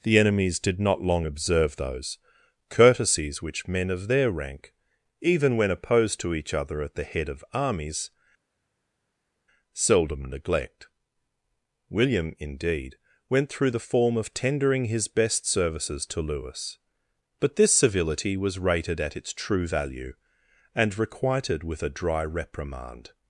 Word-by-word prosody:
The 110 -1 +6
enemies 100 -4 +4
did 100 -1 -1
not 100 -2 +2
long 85 -3 0
observe 80 0 +1
those 65 0 -6 0.5
courtesies 110 - +6
which 80 0 -7
men 90 0 -2
of 95 +3 -5
their 130 -1 +4
rank, 70 -5 -9 0.5
even 145 -8 +3
when 105 -3 +3
opposed 115 +2 +2
to 85 -1 -3
each 75 - -6
other 75 0 -3
at 70 - -10
the - - -4
head - - -4
of - - -9
armies, 110 - -3 1.6
seldom 70 -4 +2
neglect. 70 0 -4 1.0
William, 110 -6 +1
indeed, 75 -2 -5 0.3
went 135 +2 +2
through 135 -1 0
the 115 - -2
form 120 0 +2
of 110 - -4
tendering 135 -1 +1
his 110 -2 -1
best 110 +1 +1
services 80 -2 0
to 85 - -5
Lewis. 75 -2 -7 0.6
But 145 - 0
this 215 -1 +7
civility 95 - +3
was 95 -1 -3
rated 90 -3 0
at - - -4
its - - -7
true 95 -4 -2
value, 65 -5 -5 0.6
and 110 -2 +1
requited 130 +1 -1
with 80 -1 -7
a - - -2
dry 80 0 -2
reprimand. 65 -6 -9
90 Hz, 140 wpm, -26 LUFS, 75-115 Hz, 1.6 s, this